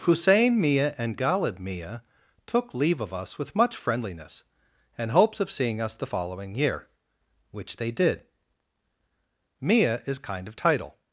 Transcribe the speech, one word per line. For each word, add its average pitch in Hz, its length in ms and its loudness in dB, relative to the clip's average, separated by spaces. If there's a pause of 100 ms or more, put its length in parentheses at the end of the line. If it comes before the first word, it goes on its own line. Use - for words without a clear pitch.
Hussein 214 540 6
Mia 143 380 4
and 117 180 -2
Ghalib 131 440 -2
Mia 92 420 -6 (460)
took 240 260 -2
leave 143 280 0
of 95 120 -4
us 92 240 -8
with - 180 -6
much 233 200 2
friendliness 107 680 -4 (540)
and 113 140 -4
hopes 196 280 4
of - 120 -2
seeing 113 280 -2
us 113 160 -4
the 127 120 -6
following 95 500 -6
year, 117 320 -2 (640)
which - 260 -8
they 117 140 -4
did. 117 320 0 (1400)
Mia 143 460 2
is 135 120 -4
kind 92 280 -8
of 107 80 -14
title. 113 440 0 (140)